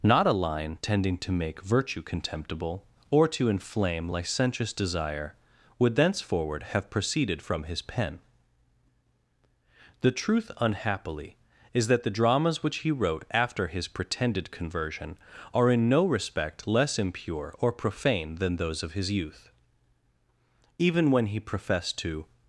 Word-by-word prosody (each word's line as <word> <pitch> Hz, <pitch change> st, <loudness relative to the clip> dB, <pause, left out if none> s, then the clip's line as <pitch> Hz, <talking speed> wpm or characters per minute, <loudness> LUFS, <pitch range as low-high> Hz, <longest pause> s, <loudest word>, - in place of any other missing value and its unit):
Not -, -, +7 dB
a -, -, +6 dB
line 80 Hz, -3 st, -2 dB
tending 95 Hz, -4 st, +1 dB
to 90 Hz, -, -5 dB
make 80 Hz, -3 st, -2 dB
virtue 120 Hz, 0 st, +1 dB
contemptible, 80 Hz, +5 st, -6 dB, 0.2 s
or 155 Hz, +3 st, +7 dB
to 130 Hz, -7 st, +1 dB
inflame 95 Hz, -4 st, -1 dB
licentious 115 Hz, +7 st, 0 dB
desire, 80 Hz, -8 st, -3 dB, 0.4 s
would 120 Hz, -2 st, +4 dB
thenceforward 85 Hz, -, +1 dB
have -, -, -3 dB
proceeded -, -, 0 dB
from 80 Hz, -, -3 dB
his 80 Hz, -1 st, -5 dB
pen. -, -, -4 dB, 1.8 s
The 125 Hz, -, +6 dB
truth 215 Hz, -, 0 dB
unhappily 100 Hz, -8 st, -2 dB, 0.4 s
is 120 Hz, -2 st, +3 dB
that 120 Hz, -1 st, +4 dB
the -, -, 0 dB
dramas 135 Hz, +10 st, +3 dB
which 150 Hz, -1 st, 0 dB
he 160 Hz, -, 0 dB
wrote 95 Hz, -, -1 dB
after 120 Hz, +2 st, +2 dB
his 90 Hz, -2 st, -5 dB
pretended 95 Hz, +1 st, -2 dB
conversion 80 Hz, -2 st, -6 dB, 0.4 s
are 125 Hz, +1 st, +6 dB
in 120 Hz, -1 st, +4 dB
no 165 Hz, +8 st, +6 dB
respect -, -, -2 dB
less 120 Hz, +7 st, +3 dB
impure 90 Hz, -6 st, -4 dB
or -, -, +2 dB
profane 80 Hz, +1 st, -1 dB
than 90 Hz, 0 st, -1 dB
those 80 Hz, -1 st, -3 dB
of 80 Hz, -, -8 dB
his 100 Hz, 0 st, -2 dB
youth. 90 Hz, -7 st, -5 dB, 1.3 s
Even 170 Hz, -4 st, +4 dB
when 120 Hz, -4 st, +4 dB
he 110 Hz, +1 st, -3 dB
professed -, -, -2 dB
to 80 Hz, -1 st, -5 dB
100 Hz, 140 wpm, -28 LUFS, 80-125 Hz, 1.8 s, Not